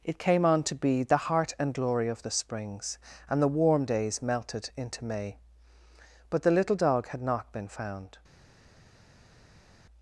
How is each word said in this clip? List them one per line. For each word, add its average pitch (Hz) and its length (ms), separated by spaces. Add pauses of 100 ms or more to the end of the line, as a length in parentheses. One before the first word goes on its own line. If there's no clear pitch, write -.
It 160 140
came 175 280
on 160 180
to - 100
be 135 300
the 143 260
heart 160 320
and 143 160
glory 120 340
of 117 140
the 113 100
springs 104 680 (320)
and 143 120
the 143 140
warm 156 300
days 110 360
melted 120 540
into 120 300
May. 104 320 (920)
But 160 140
the 175 80
little 190 260
dog 135 320
had 127 140
not 127 300
been 101 160
found. 98 500 (1800)